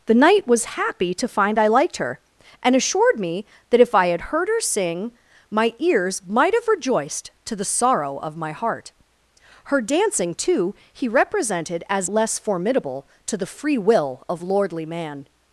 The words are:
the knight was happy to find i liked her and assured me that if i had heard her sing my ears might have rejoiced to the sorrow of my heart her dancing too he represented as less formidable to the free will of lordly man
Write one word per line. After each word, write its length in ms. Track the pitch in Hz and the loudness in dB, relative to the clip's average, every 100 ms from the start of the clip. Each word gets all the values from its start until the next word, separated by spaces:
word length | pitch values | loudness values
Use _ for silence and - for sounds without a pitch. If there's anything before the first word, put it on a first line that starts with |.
| - | 4
the 60 | |
knight 340 | 233 302 403 - | 6 6 4 4
was 280 | 233 - | 0 0
happy 380 | - 440 - 175 | -4 -6 -4 -4
to 140 | 180 - | -4 -4
find 320 | - 202 220 | 0 2 4
i 80 | 214 | 4
liked 300 | 233 320 - | 4 2 -2
her 220 | 135 135 _ _ - - | -6 -8 _ _ -20 -2
and 120 | 254 | 2
assured 440 | 254 - 381 480 311 | 2 2 2 2 2
me 260 | 175 175 - - _ | -2 -6 -8 -20 _
that 120 | 240 | 4
if 120 | 240 | 6
i 140 | 202 180 | 6 4
had 140 | 175 | 0
heard 260 | - 311 370 | -2 -4 -2
her 140 | 453 | -2
sing 500 | - 214 175 170 233 _ _ _ _ | -2 -2 -2 -4 -8 _ _ _ _
my 220 | 208 226 226 | -2 -2 0
ears 420 | 330 254 180 190 180 | 0 2 0 -6 -2
might 280 | 220 330 | 2 2
have 120 | 453 440 | 2 0
rejoiced 640 | 403 254 196 147 - - _ | -2 0 -2 -2 -10 -12 _
to 100 | - | -12
the 100 | 196 | -8
sorrow 520 | 202 - 240 226 143 139 | -4 0 2 2 -2 -6
of 200 | 160 156 | -8 -8
my 140 | 156 | -8
heart 400 | 151 226 143 - _ _ _ _ _ _ - | -4 -4 -4 -10 _ _ _ _ _ _ -20
her 160 | - 277 | -2 -2
dancing 520 | 214 302 427 - 175 | 2 0 2 0 -4
too 400 | 165 - 330 180 - _ | -2 0 0 0 -4 _
he 160 | - 247 | -6 0
represented 760 | 240 381 415 240 175 160 170 - | 2 2 -2 -2 -4 -4 -8 -4
as 220 | 196 190 | -4 0
less 280 | 214 220 - | 0 0 -2
formidable 720 | - 180 196 262 147 131 - _ - | -4 -2 0 -2 -4 -10 -14 _ -10
to 120 | 196 | -8
the 80 | 185 | -8
free 320 | - 294 269 | -6 -2 0
will 460 | 185 220 143 127 - | 4 2 2 -8 -8
of 140 | 170 | -8
lordly 440 | 175 196 196 165 156 | -2 0 0 -4 -8
man 420 | 170 160 143 135 _ _ | -8 -8 -12 -16 _ _